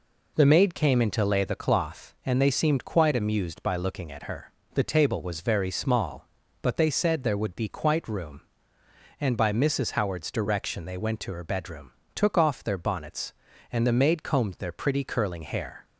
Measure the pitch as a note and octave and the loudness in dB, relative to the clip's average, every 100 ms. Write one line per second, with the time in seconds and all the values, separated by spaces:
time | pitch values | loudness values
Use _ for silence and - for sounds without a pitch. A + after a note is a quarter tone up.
0 | _ _ _ - C#3 D#3 F#3+ - D3+ B2+ | _ _ _ 4 6 8 4 2 2 4
1 | A2+ - G2+ G2+ F#2+ G2+ - G#2 D#2 - | 2 2 2 2 0 -2 2 2 0 -8
2 | - _ C3+ B2+ C#3 - D#3 C#3 - E3+ | -20 _ -2 2 2 2 0 0 0 2
3 | D#3 C3 G#2 G#2+ F2 - G#2+ F2+ F#2 - | 2 2 0 0 -2 -4 -4 -2 -2 -4
4 | D#2+ D2 - D#2 - _ _ - B2+ D#3 | -10 -10 -10 -10 -12 _ _ -2 0 2
5 | C#3+ F#2 F2 E2 - G#2+ F#2+ - - B2 | 2 0 -4 -4 -2 0 0 -2 0 0
6 | E2 C2 _ _ _ _ B2+ - D#3+ - | 0 -8 _ _ _ _ -2 2 0 2
7 | E3+ D#3+ A#2+ G#2 G#2+ - A2 - D3+ D#3+ | -2 0 0 0 -2 -4 -6 -2 0 0
8 | - G#2 D#2 C#2+ _ _ _ _ _ _ | -2 -6 -6 -12 _ _ _ _ _ _
9 | - _ C#3 A#2 A2 G#2+ D3+ - A#2 - | -20 _ -2 2 2 4 2 0 -2 -2
10 | G2+ F#2 - - G2+ G2+ - G2 E2+ F#2 | -2 -4 -4 -4 0 -2 -2 -8 -8 -4
11 | G#2+ A2+ - E2+ E2 F#2+ F2 D2+ - _ | -4 -4 -6 -8 -4 -4 -4 -12 -14 _
12 | _ - G#3 - D#3 - - F#2+ G#2 F2+ | _ -2 0 4 2 0 -4 -2 -2 -4
13 | D2+ - - _ _ - - A#2+ A#2+ A#2+ | -8 -10 -12 _ _ -20 -6 0 2 4
14 | C#3+ E3 - C#3+ G#2+ - F2+ - C#3 C3+ | 4 2 0 0 0 -4 -8 -4 -2 -2
15 | C3 - G2+ F2 D#2+ G#2+ C#2+ - _ | -2 -2 -2 -4 -4 -6 -6 -12 _